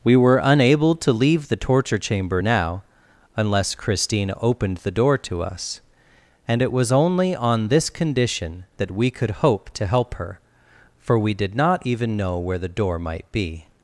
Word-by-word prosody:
We 120 +2 +6
were 130 +1 +6
unable 145 +4 +5
to 145 -4 +1
leave 140 +5 +2
the - - -1
torture 130 -3 +1
chamber 95 -3 -2
now, 95 -3 0 0.5
unless 100 -3 0
Christine 100 -3 -1
opened 105 -6 -1
the 100 - -5
door 130 +8 +3
to 85 -1 -6
us; 95 -2 -7 0.7
and 115 +1 0
it 130 - +1
was 125 0 +1
only 180 +6 +3
on 115 -4 0
this 155 +2 +3
condition 120 - -2
that 100 -2 -4
we 115 +7 0
could 120 -3 -4
hope 100 - 0
to 105 - -4
help 120 +4 0
her, - - -10 0.6
for 120 - +2
we 105 -1 +1
did 100 0 -4
not 170 +7 +2
even 120 -3 -2
know 90 -3 -3
where 90 +1 -4
the 95 +1 -7
door 90 -2 -3
might 80 -1 -8
be. 80 -8 -5
115 Hz, 180 wpm, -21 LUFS, 95-130 Hz, 0.7 s, We